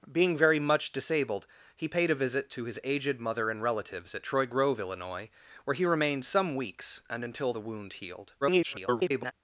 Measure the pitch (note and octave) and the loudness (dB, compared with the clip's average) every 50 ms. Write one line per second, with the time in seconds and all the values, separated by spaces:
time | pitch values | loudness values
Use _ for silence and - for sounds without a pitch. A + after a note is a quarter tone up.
0 | - - C3 D#3+ F3+ F3+ E3+ C#3+ D#3+ D#3 D#3+ D3+ D3 D3 D3+ D3+ - - - C#3 | -20 -2 2 4 4 4 6 6 6 6 6 4 4 4 2 2 2 -4 -6 -6
1 | - - D#3+ D3+ C3+ A#2 G#2 G2+ - _ - - - - _ - D#3+ D#3 - F3 | -2 0 0 0 2 0 -2 -4 -6 _ -20 -20 -20 -20 _ -8 -6 -2 0 0
2 | E3+ E3 D#3 C3 C3+ B2+ A#2 C#3 C#3 _ - C3 A#2 A#2+ G#2+ - - C3 C#3 C#3+ | 2 2 2 2 2 0 0 -2 -4 _ -8 -6 -6 -6 -6 -6 -4 -2 -2 0
3 | C3+ C#3+ C3+ A#2+ A#2 A2+ A2+ A#2 A2 A2 A2 G#2+ A2 A#2+ A#2 G#2+ G2 - F#2+ F2+ | 0 -2 -2 -2 -2 -2 0 0 0 -2 -2 0 0 0 0 0 -4 -6 -10 -10
4 | F2 - - G2+ - - - C3+ C3 A#2+ A#2+ C3 C3+ C#3+ C3 G#2+ G2 F#2 F#2+ F2+ | -10 -8 -10 -8 -6 0 0 0 0 2 2 2 2 2 2 -2 -4 -6 -6 -6
5 | F2+ F#2 F2+ F2+ G#2+ - _ - - - - - - - C3+ C#3 F3+ F3 E3+ D#3 | -6 -8 -8 -8 -10 -12 _ -20 -20 -20 -20 -10 -4 -4 0 2 2 2 4 4
6 | D3+ D3 C#3+ C3+ B2+ - - G3 F#3+ E3+ C#3 C3 B2+ G2 - - - - - - | 2 2 0 -2 -4 0 0 2 2 2 -2 -4 -4 -6 -8 -12 -12 -12 -12 -14
7 | _ _ - A#2+ A#2+ A#2+ A#2+ - D3 B2+ A#2 A2+ G#2 A2+ A2 G#2+ G2+ F#2+ - - | _ _ -8 -8 -8 -8 -6 -2 -2 -2 -2 -2 -4 -6 -8 -8 -8 -12 -12 -12
8 | G2+ F2 F2+ F#2 G2+ - - _ C#3 D3 F#3 F3+ E3 - - G2 F#2 A2 B2 A2+ | -12 -12 -12 -12 -14 -18 -4 _ 2 6 6 6 4 4 -4 -4 0 0 2 2
9 | F#3 B2+ C#3+ A#2+ B2 B2+ - _ | 2 2 2 0 -2 -6 -8 _